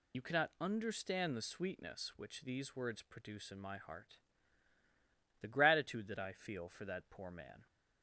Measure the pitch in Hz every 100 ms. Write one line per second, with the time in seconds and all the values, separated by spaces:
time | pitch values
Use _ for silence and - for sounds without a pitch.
0 | _ 135 - 170 156 - 180 220 226 208
1 | - 185 175 117 107 - 185 - 82 -
2 | - - 104 - 131 127 135 131 123 110
3 | - - 104 104 - 98 98 98 - 82
4 | - - _ _ _ _ _ _ _ _
5 | _ _ _ _ 107 131 147 160 135 117
6 | 101 98 95 95 - 95 85 - 98 92
7 | - - 92 85 73 - - _ _ _